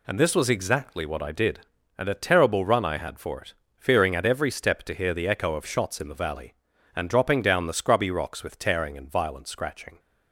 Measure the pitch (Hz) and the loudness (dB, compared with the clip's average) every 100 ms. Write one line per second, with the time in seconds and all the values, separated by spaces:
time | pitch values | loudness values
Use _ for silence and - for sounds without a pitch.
0 | - 98 165 - 123 110 92 135 - 90 | -6 0 2 2 2 0 0 -2 -2 -8
1 | 78 78 76 78 110 - - _ _ - | -4 -4 -4 0 -2 -2 -16 _ _ -8
2 | 95 98 - 175 131 101 92 120 87 76 | -6 -6 2 6 6 4 2 2 2 -4
3 | 76 67 - 67 - _ _ _ - 123 | -8 -10 -10 -10 -12 _ _ _ 4 6
4 | 95 87 104 127 147 - - 85 - 87 | 6 2 0 0 -2 0 -2 -2 -6 -4
5 | 90 85 90 104 90 78 - - 101 - | -2 -2 -2 -2 -2 -4 -4 -4 -4 -8
6 | 71 71 85 71 62 _ _ _ _ - | -10 -6 -6 -6 -14 _ _ _ _ -8
7 | 87 120 131 139 101 92 82 - - 110 | 0 2 2 2 2 2 0 -4 2 2
8 | 98 90 69 - - - 107 85 76 71 | 2 -2 -4 -8 -14 -6 -2 -2 -2 -8
9 | 69 92 80 67 - - 76 - - - | -4 -2 -2 -6 -14 -10 -10 -10 -20 -20
10 | _ _ _ | _ _ _